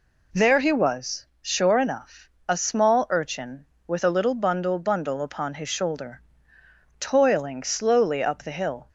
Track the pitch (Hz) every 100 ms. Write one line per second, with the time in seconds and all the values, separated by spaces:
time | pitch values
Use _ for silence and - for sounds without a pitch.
0 | _ _ _ 180 226 277 285 285 147 127
1 | 131 - _ _ - - 180 226 262 117
2 | - - _ _ - 175 - 220 214 233
3 | - 180 156 - 123 135 - _ - 175
4 | 180 175 220 247 202 180 180 180 180 196
5 | 147 135 147 - 143 143 151 - 180 151
6 | 127 117 _ _ _ _ _ _ _ _
7 | - 269 269 180 139 131 127 - 220 240
8 | 190 143 131 151 156 147 185 123 -